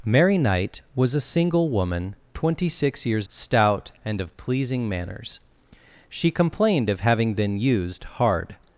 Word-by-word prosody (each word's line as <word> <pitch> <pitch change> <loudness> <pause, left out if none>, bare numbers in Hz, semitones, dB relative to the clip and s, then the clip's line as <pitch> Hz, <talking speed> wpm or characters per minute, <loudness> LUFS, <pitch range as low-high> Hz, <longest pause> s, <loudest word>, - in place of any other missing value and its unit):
Mary 170 - +5
Knight 100 - 0
was 130 0 +2
a 150 - +1
single 170 +3 +3
woman, 90 -3 -2 0.2
twenty 165 +2 -1
six 145 -5 0
years 110 -4 -1
stout, 105 -2 +2
and 105 -2 -4
of 90 -1 -9
pleasing 125 -2 -2
manners; 90 -2 -7 0.7
she 170 - +1
complained 170 - +2
of 100 -4 -1
having 115 -1 +2
been 100 -1 -1
used 100 -7 -1
hard. - - -1
115 Hz, 145 wpm, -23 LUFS, 100-155 Hz, 0.7 s, Mary